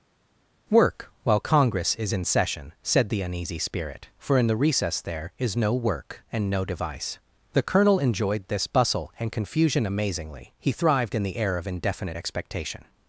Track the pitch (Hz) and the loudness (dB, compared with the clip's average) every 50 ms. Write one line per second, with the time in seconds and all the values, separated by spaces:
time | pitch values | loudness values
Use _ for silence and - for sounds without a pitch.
0 | _ _ _ _ _ _ _ _ _ _ _ _ _ _ 208 233 180 110 - - | _ _ _ _ _ _ _ _ _ _ _ _ _ _ 6 6 6 6 2 -6
1 | - - _ _ _ 120 107 104 - - 156 151 135 120 - 92 82 - - - | -20 -20 _ _ _ 2 2 2 4 4 4 6 6 4 2 0 -2 -2 -2 -2
2 | 110 95 104 95 90 - - 120 92 - - 80 71 69 - _ _ - - 135 | -2 -2 -2 -2 -2 0 2 2 2 0 -2 -8 -10 -14 -16 _ _ 2 2 2
3 | 120 98 107 101 92 90 90 87 87 80 87 80 - - - 95 82 76 67 - | 2 2 -2 -2 -2 -2 -4 -4 -4 -6 -4 -6 -6 -4 -4 -4 -6 -6 -8 -12
4 | - - _ _ - - 139 131 120 113 110 107 139 160 - - - 85 - - | -18 -20 _ _ -2 2 2 4 4 2 2 2 2 2 2 0 -2 -2 -4 -4
5 | - 90 85 78 80 90 _ _ 131 110 92 120 110 104 117 127 117 110 85 67 | -6 -6 -6 -6 -8 -10 _ _ -4 -2 0 0 2 2 0 2 0 0 -2 -2
6 | - _ - - _ _ - 113 104 98 98 95 95 90 90 76 85 80 71 69 | -6 _ -18 -18 _ _ -4 -2 -2 0 0 0 0 -2 -2 -4 -4 -6 -6 -8
7 | - - - - _ _ _ _ _ _ - 143 - - - 190 202 202 196 180 | -8 -10 -10 -12 _ _ _ _ _ _ -2 0 0 2 2 4 4 4 4 4
8 | 143 127 107 92 110 98 104 107 95 - 107 98 - - - 131 123 - - 95 | 2 0 0 0 0 -2 -2 -4 -4 -4 -4 -4 -4 0 2 2 2 2 0 -4
9 | 80 - _ - 117 113 - 113 104 - - 160 160 151 - 151 113 95 98 101 | -4 -6 _ -6 -6 -4 -2 -4 -6 -2 0 2 2 2 2 0 0 0 0 0
10 | 107 101 87 - 78 76 71 62 - - _ _ - 143 120 - 170 160 143 131 | 0 -2 -2 -4 -8 -10 -12 -14 -14 -18 _ _ -2 -2 -2 2 2 2 2 2
11 | 123 104 - 110 101 95 - 117 110 98 92 87 85 92 90 87 - 104 92 - | 0 0 -2 -2 -2 -2 -2 -2 -2 0 -2 -2 -4 -4 -6 -2 -2 -4 -2 -2
12 | 95 87 80 85 - - _ 90 - _ - 92 78 - - - - _ _ _ | -6 -6 -6 -8 -10 -6 _ -8 -8 _ -8 -6 -6 -6 -10 -12 -16 _ _ _
13 | _ | _